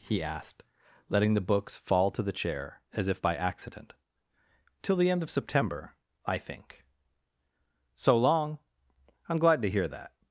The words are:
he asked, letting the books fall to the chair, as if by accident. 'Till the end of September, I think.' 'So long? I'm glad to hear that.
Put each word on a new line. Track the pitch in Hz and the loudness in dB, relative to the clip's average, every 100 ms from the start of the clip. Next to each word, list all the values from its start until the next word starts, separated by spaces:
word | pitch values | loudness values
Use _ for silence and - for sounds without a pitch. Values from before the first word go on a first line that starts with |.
he | - 87 | -2 -2
asked, | 78 78 - - _ _ _ _ _ | -2 -6 -10 -20 _ _ _ _ _
letting | 101 107 | 2 4
the | 107 95 | 2 2
books | 101 - - | 0 0 -18
fall | - 92 98 | 0 2 2
to | - | 0
the | 98 | -4
chair, | - 87 71 69 - _ | -4 -6 -6 -8 -14 _
as | - 95 | -4 -2
if | 92 | 0
by | 87 78 | -2 0
accident. | 90 - - - 73 - _ _ _ _ _ _ _ _ | -4 -4 -14 -16 -20 -20 _ _ _ _ _ _ _ _
'Till | - 185 | -2 4
the | 180 | 4
end | 180 | 2
of | 160 | 0
September, | - - 143 107 73 80 _ _ _ | -4 0 0 0 -4 -10 _ _ _
I | - 95 | -4 -4
think.' | - - - - _ _ _ _ _ _ _ _ _ _ _ _ | -4 -14 -16 -20 _ _ _ _ _ _ _ _ _ _ _ _
'So | - 117 | 2 4
long? | 123 160 151 151 _ _ _ _ _ _ - | 4 2 -2 -8 _ _ _ _ _ _ -4
I'm | 165 | 2
glad | 165 156 | 4 4
to | 104 | 2
hear | 101 82 | 0 -2
that. | 69 - _ _ | -6 -16 _ _